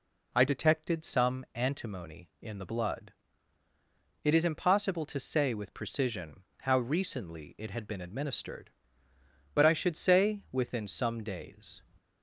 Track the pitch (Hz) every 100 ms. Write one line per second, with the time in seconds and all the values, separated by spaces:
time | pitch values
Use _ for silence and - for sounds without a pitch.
0 | _ _ _ 120 131 143 160 160 - 165
1 | - 135 123 131 135 - 131 139 113 95
2 | 82 80 87 _ 117 101 92 113 107 -
3 | - _ _ _ _ _ _ _ _ _
4 | _ _ 147 160 165 156 180 202 - 170
5 | 151 139 - 156 139 107 101 - 110 -
6 | 127 110 80 73 _ _ - 131 120 170
7 | 190 - 87 82 76 - 107 107 104 98
8 | 87 110 147 - - 69 - _ _ _
9 | _ _ _ _ _ - 151 160 180 160
10 | - 180 208 208 - 131 120 120 104 -
11 | 120 117 107 90 - - - - _ _
12 | _ _